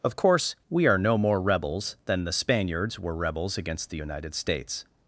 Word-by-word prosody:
Of - - 0
course, 180 -3 +4
we 170 -1 +4
are - - +7
no 110 +5 +3
more 105 -1 +3
rebels 95 0 -1
than 90 -1 0
the 85 - -4
Spaniards 105 0 0
were 85 -4 -5
rebels 85 +3 -3
against 85 +1 -5
the 85 - -7
United 75 0 -8
States. - - -3
95 Hz, 190 wpm, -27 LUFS, 80-105 Hz, -, are